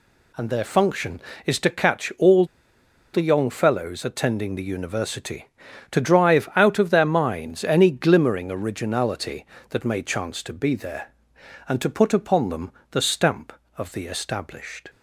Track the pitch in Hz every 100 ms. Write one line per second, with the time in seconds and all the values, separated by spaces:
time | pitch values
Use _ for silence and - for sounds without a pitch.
0 | _ _ _ - 117 120 107 190 196 -
1 | - 85 - - - 131 170 - 175 -
2 | - - 175 185 180 _ _ _ _ _
3 | _ 180 160 147 131 - 160 104 85 90
4 | 123 - 131 110 104 95 95 92 90 110
5 | 104 - - 78 - _ - - - 151
6 | 135 180 175 156 - 190 208 202 180 170
7 | 156 165 139 87 80 82 92 160 190 127
8 | 160 180 139 95 90 92 107 101 110 117
9 | 120 90 - 73 _ - _ 127 120 104
10 | 90 110 87 - - 85 143 120 90 71
11 | - _ _ _ - - - 131 - -
12 | 214 202 - 180 104 82 90 _ _ 139
13 | - - 165 - - - _ - 95 -
14 | 87 90 - 104 82 82 - - - _